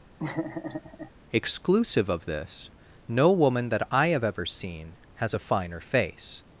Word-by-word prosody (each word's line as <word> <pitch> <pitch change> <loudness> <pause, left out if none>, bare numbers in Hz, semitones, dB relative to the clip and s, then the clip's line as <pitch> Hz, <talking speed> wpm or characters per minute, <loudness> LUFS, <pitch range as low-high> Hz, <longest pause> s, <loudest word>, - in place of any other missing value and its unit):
Exclusive 190 - +3
of 85 -3 -2
this, 75 -3 -4 0.4
no 130 +10 +6
woman 130 -9 +3
that 110 -2 -1
I 135 +5 +4
have 165 -7 +1
ever 105 -5 -2
seen 80 -3 -2 0.2
has - - -2
a - - -1
finer 85 -2 -3
face. 80 - -2
110 Hz, 125 wpm, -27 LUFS, 85-145 Hz, 0.4 s, no